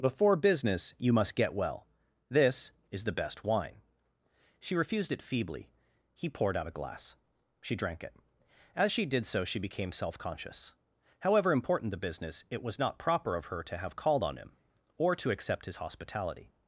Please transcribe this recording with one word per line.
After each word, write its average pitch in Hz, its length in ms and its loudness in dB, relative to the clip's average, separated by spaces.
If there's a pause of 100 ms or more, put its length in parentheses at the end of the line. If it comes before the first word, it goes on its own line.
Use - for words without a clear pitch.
"Before 196 340 4
business 139 600 2
you 123 160 4
must 107 220 4
get 110 180 2
well; 87 320 -2 (420)
this 131 440 4 (180)
is 98 140 -6
the 110 80 0
best 82 320 -4
wine." 92 320 0 (840)
She 175 220 -2
refused 202 300 -2
it 117 100 -4
feebly. 90 480 -4 (460)
He - 120 -6
poured 98 300 0
out 80 80 -2
a 80 120 -10
glass. - 380 -8 (460)
She - 140 -4
drank 87 280 -4
it. - 120 -12 (600)
As 202 160 2
she 214 160 0
did 127 200 0
so 95 180 0
she 101 160 -4
became 95 320 -4
self 85 260 -4
conscious. - 560 -10 (460)
However 190 320 4
important 139 400 2
the 92 160 -4
business, 80 420 -6
it 120 140 -6
was 113 160 -4
not 131 180 0
proper 160 380 0
of 85 120 -4
her 85 160 -6
to - 140 -6
have 90 200 -6
called 143 260 2
on 71 140 -2
him, - 160 -16 (440)
or 175 200 2
to 127 140 -2
accept - 340 -2
his 90 180 -8
hospitality. 85 680 -6 (180)